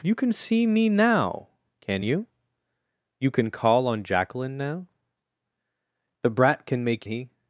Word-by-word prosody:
You 205 +7 +2
can 245 -1 0
see 225 +2 0
me 220 0 +3
now, 215 +1 +2 0.3
can 100 0 -4
you? 150 - -1 0.9
You 135 -1 +1
can 120 -3 0
call 120 +3 +3
on 110 -4 -2
Jacqueline 125 +9 -2
now? 150 +6 -6 1.4
The 120 - +4
brat 130 +5 +3
can 125 -3 -3
make 115 -3 -2
he? 120 +4 -8
130 Hz, 145 wpm, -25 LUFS, -, 1.4 s, The